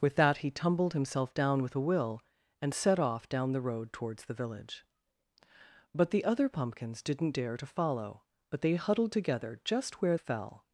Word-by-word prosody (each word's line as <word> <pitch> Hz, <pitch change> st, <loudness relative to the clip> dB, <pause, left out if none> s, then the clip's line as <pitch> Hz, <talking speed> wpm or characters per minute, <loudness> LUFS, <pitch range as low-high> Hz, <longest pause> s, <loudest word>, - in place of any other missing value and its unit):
With 145 Hz, -1 st, +3 dB
that 145 Hz, -2 st, +7 dB
he 145 Hz, -, -2 dB
tumbled 175 Hz, +5 st, +1 dB
himself 135 Hz, -3 st, -1 dB
down 140 Hz, -1 st, +3 dB
with 125 Hz, 0 st, -4 dB
a -, -, +1 dB
will, 135 Hz, -8 st, +1 dB, 0.4 s
and 145 Hz, -1 st, -1 dB
set 190 Hz, +3 st, +4 dB
off 115 Hz, -8 st, 0 dB
down 130 Hz, 0 st, 0 dB
the 135 Hz, 0 st, 0 dB
road 115 Hz, -3 st, -4 dB
towards 110 Hz, -2 st, -7 dB
the -, -, -6 dB
village. 115 Hz, -3 st, -8 dB, 1.1 s
But 175 Hz, -1 st, +3 dB
the 205 Hz, -2 st, +3 dB
other 235 Hz, +7 st, +3 dB
pumpkins 120 Hz, -, -6 dB
didn't 150 Hz, +3 st, -1 dB
dare 125 Hz, -4 st, -3 dB
to 140 Hz, -, -9 dB
follow, 135 Hz, -10 st, -2 dB, 0.3 s
but 150 Hz, -, -5 dB
they 165 Hz, +1 st, +4 dB
huddled 210 Hz, +5 st, +2 dB
together 120 Hz, -, -2 dB
just 235 Hz, 0 st, -1 dB
where 175 Hz, -3 st, +4 dB
fell. 115 Hz, -, -5 dB
140 Hz, 185 wpm, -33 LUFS, 120-175 Hz, 1.1 s, that